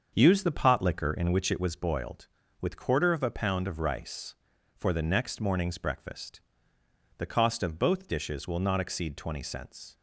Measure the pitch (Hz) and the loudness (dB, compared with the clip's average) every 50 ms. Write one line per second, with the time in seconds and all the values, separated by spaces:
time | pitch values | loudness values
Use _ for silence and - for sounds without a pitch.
0 | _ _ _ - 117 160 202 196 - - - - - 131 127 - 95 90 82 - | _ _ _ 6 8 8 8 6 2 -2 -2 4 4 4 4 6 2 0 0 2
1 | - 73 - 85 87 87 87 95 - - 95 - 90 87 82 - - 85 78 65 | -2 -2 0 0 0 2 2 2 2 0 -2 0 -2 -4 -2 -2 -2 -2 0 0
2 | 60 58 - - - _ _ _ _ _ _ _ - 90 - - - - 127 143 | -2 -6 -10 -14 -18 _ _ _ _ _ _ _ -6 -6 -6 -6 -2 0 2 2
3 | 170 175 170 151 139 120 - - 117 101 95 92 92 98 78 78 80 76 65 55 | 4 2 2 0 -2 -4 -2 -2 -2 0 0 0 -2 -2 -2 -2 -2 -2 -2 -2
4 | - - - - - - - _ _ _ _ _ _ _ _ _ - 95 85 82 | -8 -12 -14 -12 -14 -16 -18 _ _ _ _ _ _ _ _ _ -2 0 2 2
5 | 78 80 90 110 127 - - - 107 101 95 90 87 87 85 - - 78 67 - | 2 2 2 0 0 -2 -8 -4 -2 0 0 0 0 -2 -4 -4 -4 -4 -4 -4
6 | _ - - - - - - - _ _ _ _ _ _ _ _ _ _ _ _ | _ -14 -12 -12 -14 -16 -18 -20 _ _ _ _ _ _ _ _ _ _ _ _
7 | _ _ _ - - - - 120 113 117 - - 101 85 80 85 123 151 190 185 | _ _ _ -8 -8 -2 2 2 2 2 2 -2 -4 -4 0 0 0 0 0 -2
8 | - - - 76 - - 76 69 - - 85 87 95 98 95 95 90 - - - | -2 -4 -4 -4 -2 -4 -6 -6 -4 -4 -2 0 2 2 2 0 -2 -4 -4 -4
9 | 87 78 73 - - 82 76 71 71 - - 65 64 - - - - - - _ | -4 -4 -4 -6 -6 -6 -6 -6 -8 -8 -10 -10 -12 -14 -16 -18 -20 -20 -20 _